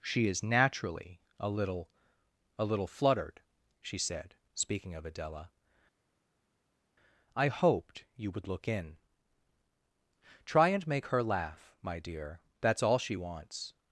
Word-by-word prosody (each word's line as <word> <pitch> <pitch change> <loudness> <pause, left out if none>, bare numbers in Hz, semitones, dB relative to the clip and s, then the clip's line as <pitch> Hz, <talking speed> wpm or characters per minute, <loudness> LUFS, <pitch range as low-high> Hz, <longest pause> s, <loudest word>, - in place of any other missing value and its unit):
'She 115 -3 +2
is 90 -2 0
naturally 110 -7 +2 0.2
a 100 - -2
little 100 -4 -2 0.7
a 110 - +1
little 105 -3 0
fluttered,' 135 +8 +2 0.4
she - - -7
said, - - -3 0.2
speaking 95 -4 -2
of 80 0 -11
Adela. 80 +1 -9 1.8
'I - - +5
hoped - - +2
you 105 -2 -5
would 95 -1 -8
look 95 +3 -6
in. 85 -8 -3 1.5
Try 160 +2 +8
and 195 -2 +1
make 140 -3 -1
her 125 -2 +3
laugh, 95 -6 -3
my 85 -3 -6
dear; 80 0 -10 0.2
that's 110 -1 +3
all 125 - +6
she 115 -4 -3
wants. 90 -4 -8
95 Hz, 130 wpm, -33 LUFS, 85-115 Hz, 1.8 s, Try